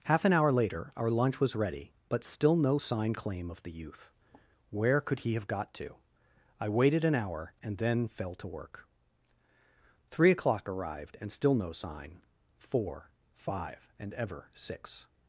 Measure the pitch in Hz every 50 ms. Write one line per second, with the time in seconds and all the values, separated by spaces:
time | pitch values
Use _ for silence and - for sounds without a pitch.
0 | _ - 151 165 - 196 185 165 151 147 131 123 117 98 - 82 - 135 - 127
1 | 120 117 117 117 123 135 127 - 139 127 - 107 107 92 71 69 69 - _ _
2 | _ _ - 120 - - - - 147 147 170 170 147 131 139 147 - - 123 110
3 | 110 113 110 - - 110 95 90 87 87 85 - - 90 80 82 80 78 - -
4 | - - _ _ _ _ - - _ _ _ _ _ _ - 104 110 120 135 147
5 | 143 - 139 - - 117 110 113 104 - 107 98 104 _ - - 71 - - _
6 | _ _ _ _ _ _ _ _ _ _ _ _ 104 107 104 117 127 143 147 165
7 | 156 160 151 123 107 95 85 78 82 - _ _ - 117 101 92 110 117 117 117
8 | 120 110 - - 98 90 90 - - 92 85 76 - - - - - _ _ _
9 | _ _ _ _ _ _ _ _ _ _ _ _ _ _ _ _ _ _ _ _
10 | _ _ - - 160 185 180 180 - 139 110 104 - - 92 95 92 80 76 73
11 | 73 - - - 110 104 - - - 139 139 117 92 85 80 - - 87 76 73
12 | 73 73 82 92 _ _ _ _ _ _ _ _ - - - 123 104 85 71 -
13 | - _ _ _ _ _ _ _ - - 98 95 82 80 - - - _ _ -
14 | - 101 117 - 117 101 87 71 - _ _ - - - - - - - - -
15 | - _ _ _ _